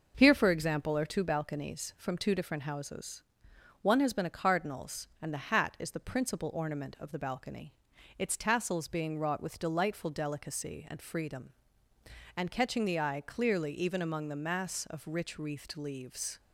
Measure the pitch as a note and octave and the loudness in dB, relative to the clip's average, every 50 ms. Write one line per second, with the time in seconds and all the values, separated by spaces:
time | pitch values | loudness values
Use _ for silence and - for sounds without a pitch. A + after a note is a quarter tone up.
0 | _ _ - - B3+ C#4+ C#4 - A#3 F#3+ E3+ D#3+ D3+ E3 D3+ D3+ - D#3 D3+ D3 | _ _ 6 10 10 10 12 10 8 6 6 6 2 2 2 2 0 2 2 2
1 | D#3 - - G3+ F#3 E3 D3+ D3+ D3+ - D3+ D3 C#3+ C#3 D#3 D3+ - - - _ | 0 0 0 -2 0 2 0 0 0 -4 -6 -6 -6 -6 -6 -8 -8 -10 -10 _
2 | - - F3+ E3+ - G#3+ G3 F#3 E3+ - E3 D3+ C3 D3+ D3 C#3+ C#3 - - - | -4 -4 -4 0 2 2 2 0 0 -4 -6 -6 -4 -4 -4 -4 -6 -8 -10 -10
3 | - - - - _ _ _ _ - - - - - - - _ - F#3+ A3 C4+ | -10 -12 -14 -14 _ _ _ _ -20 -20 -20 -20 -20 -20 -20 _ 4 6 6 6
4 | C#4+ B3+ G#3+ - F#3 E3 - - - F#3+ F#3 F3 - D3 C3+ B2+ - D3 - - | 6 4 2 2 0 -2 -4 2 4 4 4 4 2 -2 -6 -6 -8 -8 -8 -10
5 | - - - _ - D#3 D3+ C#3 - - A3+ G#3 D#3+ - - - - - - E3 | -10 -12 -12 _ -6 -4 -4 -4 -2 2 4 4 4 2 -2 -6 -8 -6 -6 -8
6 | - - - B3+ C4 - - F3 E3 D3 - E3 D#3+ D#3 D3+ C#3+ C#3 C3 - - | -10 -2 -2 -2 0 0 -2 -2 -4 -4 -2 -2 -2 -2 -2 -4 -6 -8 -8 -10
7 | G3 D3 E3+ D3 D3 C3+ C3 C3 - D3 C3+ A#2+ D#3 D3+ _ _ _ _ _ - | -10 -8 -6 -6 -4 -4 -4 -6 -8 -12 -12 -10 -12 -16 _ _ _ _ _ -20
8 | - - - - F#3+ - - - - G#3+ A3+ A#3+ - - F3+ E3 D#3+ - - E3+ | -20 -20 -6 -6 -2 -2 -2 -2 2 2 2 2 2 0 -2 -2 -2 -2 -2 -2
9 | D#3+ D#3 D#3 D3+ D#3 D3+ D3 - - D#3+ - - - E3 E3 E3 F#3 G#3+ G3+ - | 0 0 -2 0 0 0 0 0 -2 -8 -6 -2 -2 0 2 2 2 2 0 -2
10 | - E3 C#3+ - D3+ D3 D3 C#3+ - D#3+ - - - - - D3 D#3+ - - - | -6 -4 -2 -2 -2 -2 -2 -4 -6 -6 -6 -6 -6 -6 -8 -10 -10 -12 -12 -12
11 | - - - E3 D#3+ D3 - B2+ C3 C#3 - _ _ _ _ _ _ _ _ _ | -10 -4 -4 -4 -4 -4 -6 -8 -10 -14 -20 _ _ _ _ _ _ _ _ _
12 | _ - - - - - - F3 F3+ F3 - - B3+ B3 - A#3+ G#3+ G3 F3 D#3+ | _ -20 -18 -18 -18 -10 -4 -4 -4 -2 2 2 2 2 2 0 0 2 2 2
13 | D3+ D3 C#3 D3 - - - - A#3+ A#3+ G#3 F3+ D#3 D3 D3 - F3+ F3+ F#3 F#3 | 2 0 0 -4 -6 -8 -2 0 2 2 4 2 0 -2 0 0 0 0 0 0
14 | F3 D#3+ D#3+ D#3 D3+ D3+ D3 C#3+ D3+ E3 F3 F#3 F#3+ F3 - - - - - C#3+ | 0 0 -2 -2 -4 -4 -4 -4 -2 -2 -2 -2 -2 -4 -6 -6 -6 -6 -10 -10
15 | - D#3+ D#3 E3+ E3+ - - - D3+ D3+ D3 C3+ - - - D3+ D3 D3 C#3 C3 | -8 -4 -4 -4 -4 -4 -8 -6 -6 -6 -6 -6 -8 -12 -10 -6 -6 -6 -6 -6
16 | B2+ A#2+ - - - - - - _ _ | -10 -10 -8 -8 -6 -6 -8 -10 _ _